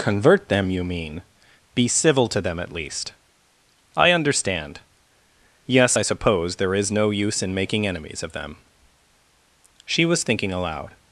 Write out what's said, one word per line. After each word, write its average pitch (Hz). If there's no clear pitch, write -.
Convert 120
them 98
you 92
mean? 82
Be 123
civil 135
to 104
them 85
at 85
least? 78
I 160
understand. 98
Yes, 127
I 110
suppose 90
there 95
is 101
no 107
use 101
in 92
making 98
enemies 87
of 82
them." 73
She 165
was 165
thinking 104
aloud. 82